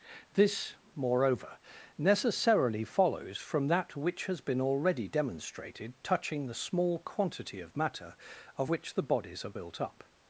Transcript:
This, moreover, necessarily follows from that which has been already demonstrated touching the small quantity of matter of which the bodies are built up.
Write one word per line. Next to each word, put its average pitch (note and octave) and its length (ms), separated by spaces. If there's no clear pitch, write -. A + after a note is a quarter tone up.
This, - 420
moreover, C3 640
necessarily E3 840
follows G2+ 540
from C#3 300
that F3 280
which D#3 300
has F3+ 160
been B2+ 180
already C3+ 480
demonstrated A2+ 960
touching D3+ 440
the A#2+ 60
small F3 460
quantity - 600
of E2+ 180
matter C#3 380
of C#3 140
which D#3+ 260
the F3+ 80
bodies A2+ 420
are G#2 80
built F2+ 300
up. - 240